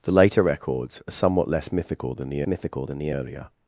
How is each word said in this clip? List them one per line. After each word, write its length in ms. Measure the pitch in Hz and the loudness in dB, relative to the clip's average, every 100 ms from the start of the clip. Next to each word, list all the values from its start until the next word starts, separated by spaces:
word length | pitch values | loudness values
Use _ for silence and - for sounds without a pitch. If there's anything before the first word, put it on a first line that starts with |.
The 80 | - | 4
later 300 | 92 98 - | 6 8 6
records 640 | 90 71 - 64 62 - - | 2 0 -4 -4 -6 -12 -4
are 60 | |
somewhat 340 | - 92 92 - | 2 2 2 0
less 240 | 80 - | -2 0
mythical 440 | 90 - 78 64 | -2 -4 -6 -6
than 140 | 64 67 | -6 -6
the 140 | 71 71 | -4 -4
mythical 420 | 90 - 69 | -4 -6 -6
than 140 | 67 71 | -8 -6
the 140 | 76 | -4
earlier. 380 | 71 65 71 - _ | -4 -6 -12 -16 _